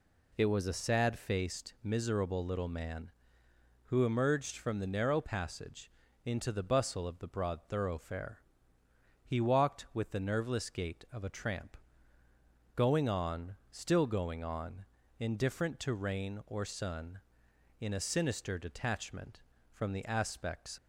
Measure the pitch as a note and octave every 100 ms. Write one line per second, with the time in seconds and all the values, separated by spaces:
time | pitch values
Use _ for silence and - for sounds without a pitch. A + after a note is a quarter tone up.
0 | _ _ _ - G#2+ G#2 F#2 F2+ - A2+
1 | A#2 A2+ - G2 F2+ - - - G2+ A2+
2 | A#2 G#2+ F#2 F#2 F2+ F2+ F2 E2 E2 D#2+
3 | E2+ _ _ _ _ _ _ _ - B2+
4 | A#2+ A2+ C3+ D3 C3 - B2 G#2 F#2+ G2
5 | A#2+ D3+ - G2+ E2+ - - - - -
6 | _ _ A#2+ A#2 - G#2 F#2 C3+ B2 F#2+
7 | F2 E2+ F2+ G2 F2 E2 - G#2 F#2+ E2
8 | - F#2+ G2 G#2 _ _ _ _ _ _
9 | _ _ - B2 A#2 C3 C#3+ - - A2
10 | G#2 G2+ G2 G#2+ A#2 A#2+ - - E2+ E2
11 | - A#2 F#2+ - A#2 F2+ E2+ - - -
12 | - - - _ _ _ _ - B2 D#3
13 | C3 F#2+ E2+ E2 F2 G2+ - - - E3+
14 | C#3 G#2+ E2+ E2 E2 E2 E2+ F#2 - _
15 | _ _ A2+ G#2+ C3 - E3+ - C#3 G#2+
16 | G2+ G2 G2 G#2 - G#2 G2 - G2 E2
17 | E2 F#2+ _ _ _ _ _ _ A2 G2
18 | - F3 E3 - - F#2 E2+ - B2 G#2
19 | - F#2 F#2+ - - _ _ - G#2+ G2
20 | G#2 A2+ G#2+ - F2+ - - -